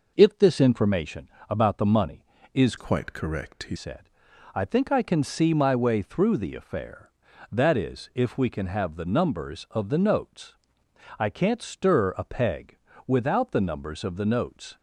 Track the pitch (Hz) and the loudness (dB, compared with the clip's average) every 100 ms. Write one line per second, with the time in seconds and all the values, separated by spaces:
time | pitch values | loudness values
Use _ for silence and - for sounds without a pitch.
0 | _ - 208 _ 196 - 131 117 104 95 | _ 6 6 _ 2 6 4 4 2 0
1 | 76 80 71 _ - 107 110 - 104 110 | -4 -12 -16 _ -8 0 0 2 2 2
2 | 87 65 _ _ - 135 127 - - 90 | 2 -6 _ _ -6 0 0 0 -4 -4
3 | - - 80 78 - _ - 87 - - | -4 -8 -6 -6 -8 _ -10 -8 -8 -14
4 | _ _ _ - - 98 98 240 277 269 | _ _ _ -20 -10 -6 0 0 0 -2
5 | - 165 135 - 165 160 135 127 120 110 | 2 0 0 0 2 4 2 2 2 0
6 | 92 - 214 170 85 62 - 82 58 - | -2 0 0 0 -4 -8 -8 -10 -10 -16
7 | - _ _ - - 104 151 135 67 62 | -20 _ _ -20 -6 0 2 2 -2 -10
8 | - - 123 - 123 - 92 104 92 80 | -10 -4 -4 0 -2 -2 -4 -4 -4 -4
9 | 85 120 180 85 69 76 - 113 101 151 | -2 0 0 -4 -8 -12 -8 -6 -2 0
10 | 208 147 - - - _ _ _ _ _ | 2 0 -4 -18 -20 _ _ _ _ _
11 | - - 107 - 185 240 - - 190 151 | -20 -6 -6 -2 -2 -2 -8 -2 2 2
12 | 95 - - - 113 73 - _ _ - | 2 -2 -10 -2 -2 -2 -12 _ _ -18
13 | - 127 120 208 254 127 92 73 73 78 | -2 0 2 -2 0 -2 -2 -4 -8 -6
14 | 98 87 104 120 76 _ - - | -6 -2 0 0 -2 _ -20 -20